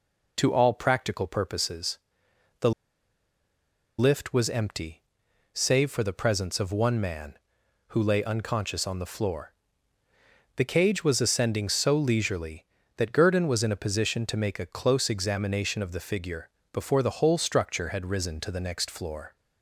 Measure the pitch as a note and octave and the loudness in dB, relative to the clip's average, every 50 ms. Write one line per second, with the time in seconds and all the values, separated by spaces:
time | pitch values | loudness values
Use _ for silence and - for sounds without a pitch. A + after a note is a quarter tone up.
0 | _ _ _ _ _ _ _ - - C3+ - B2+ B2 B2 A2 _ - C3+ B2+ B2+ | _ _ _ _ _ _ _ 0 0 2 4 4 4 4 2 _ 2 2 2 2
1 | _ - G#2 - F#2+ F2+ - G#2+ G2 - - F2 - - F2 E2 E2+ - - _ | _ -6 -4 -4 -6 -4 -2 -4 -4 -2 -4 -4 -4 -4 -6 -6 -6 -8 -8 _
2 | _ _ _ _ _ _ _ _ _ _ _ _ - A#2+ A2+ _ _ _ _ _ | _ _ _ _ _ _ _ _ _ _ _ _ 0 0 0 _ _ _ _ _
3 | _ _ _ _ _ _ _ _ _ _ _ _ _ _ _ _ _ _ _ - | _ _ _ _ _ _ _ _ _ _ _ _ _ _ _ _ _ _ _ 4
4 | A#2 C3+ C#3+ - - - - B2+ A2+ A2 A#2 A#2+ G#2+ G2+ _ - E2 D#2+ E2 _ | 4 4 4 4 -2 0 0 0 2 2 0 -2 -2 -2 _ -6 -8 -8 -10 _
5 | _ _ _ _ _ _ _ _ _ _ _ - - - C3 C3 C#3+ C3+ - - | _ _ _ _ _ _ _ _ _ _ _ -4 2 4 4 4 4 2 0 -2
6 | A2 G2 F#2 - - A#2 G#2 F#2 F#2+ F2 - - G#2 F2 G2+ G2+ A2+ A#2+ A#2+ A2+ | -2 -2 -2 0 0 2 2 2 -2 -4 -2 -4 -2 -2 0 2 2 2 2 0
7 | G2+ F2+ E2 D2+ D2+ C#2+ - _ _ _ _ _ _ _ _ _ _ _ - A#2 | 0 -2 -4 -6 -10 -12 -14 _ _ _ _ _ _ _ _ _ _ _ 0 0
8 | G#2+ G#2+ G#2 G#2 - A2 G#2+ A2+ G#2 - A#2+ A2 G2 - - E2+ - G2 F#2 F#2 | 2 4 2 2 2 0 -4 -4 -2 -2 -2 -2 -2 -4 -4 -4 -4 -4 -4 -6
9 | F2+ - - - A2 G2 E2+ D2 C#2 - _ _ _ _ _ _ _ _ _ _ | -6 -8 -4 -2 -2 -2 -2 -4 -10 -16 _ _ _ _ _ _ _ _ _ _
10 | _ _ _ _ _ _ _ _ _ _ _ - C3+ - - E3 F3+ G#3 G#3+ - | _ _ _ _ _ _ _ _ _ _ _ -2 -2 2 4 4 4 4 2 2
11 | - D3+ C3 - B2 G#2+ - - B2 A#2 G#2+ G#2+ G#2 G2 - - - C#3+ D3 D3+ | 2 2 2 2 2 0 2 2 0 0 0 -2 -2 -2 -2 0 2 2 2 2
12 | D3+ B2+ A#2 A2 G#2 - G2+ F2 E2 D#2+ D#2+ D#2 _ _ _ _ _ _ _ - | 2 2 2 2 2 0 -2 -4 -6 -8 -10 -14 _ _ _ _ _ _ _ -4
13 | A#2+ G#2+ - D3 E3 F#3 F3+ F#3 F3 D3+ B2+ G#2 A#2 A2 G#2 - - A2 G2 A2 | -4 0 4 6 6 6 6 4 2 2 2 2 2 0 0 0 -2 -2 0 0
14 | A2 - - A#2+ A#2 - - A2 G#2+ G#2 - - F2+ - - - - B2 C3 C3 | 0 0 0 -2 -4 -2 -2 -2 -2 -2 -2 -6 -10 -10 -10 0 2 2 2 4
15 | - - A2+ G2 F#2 G#2 G2+ G2 G#2 G2 G2 G2+ G2+ - - A2 G2+ F2 E2+ F2 | 2 -2 -2 -2 -2 -2 0 0 0 0 0 -2 -2 -2 -2 -4 -4 -4 -6 -8
16 | - - G#2+ G2 F2 F#2 E2+ D#2+ - _ _ _ _ _ - - - - C#3+ C3+ | -6 -4 -6 -6 -4 -6 -8 -10 -10 _ _ _ _ _ -8 -8 -2 2 2 2
17 | B2 A#2 - - D3+ D#3 E3+ E3 - - - C3 G#2 - - - E2+ D#2 G#2 G2 | 2 0 0 2 2 2 2 2 -2 2 2 0 0 2 -4 -6 -4 -4 -4 -6
18 | F2+ F2+ G2 G2 F2 F2+ D#2+ E2 - - F2+ F2+ F2+ F2+ E2+ - - - - - | -4 -2 -2 -2 -2 -4 -6 -6 -8 -6 -4 -4 -4 -4 -4 -4 -6 -8 -6 -8
19 | - E2 D2+ D2+ D2 - _ _ _ _ _ _ | -8 -8 -8 -10 -12 -16 _ _ _ _ _ _